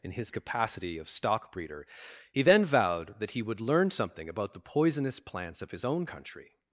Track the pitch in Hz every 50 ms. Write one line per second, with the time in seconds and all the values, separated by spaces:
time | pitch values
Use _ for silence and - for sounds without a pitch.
0 | - 92 90 120 113 - - 110 _ - - 120 113 110 - - 92 87 82 80
1 | 78 - - - - 107 107 110 - - - 95 85 76 73 73 73 - - -
2 | - - - - - _ _ 135 135 151 190 214 208 156 139 127 101 90 87 85
3 | 82 - - - 107 104 - 123 110 107 113 98 113 120 147 170 190 190 - -
4 | 110 87 - - 80 80 85 110 101 - - - _ - - 147 156 165 147 147
5 | 135 135 123 - _ - - 92 90 82 82 - 98 - - - - 123 147 175
6 | 175 - - 71 67 - - 71 69 - _ _ _ _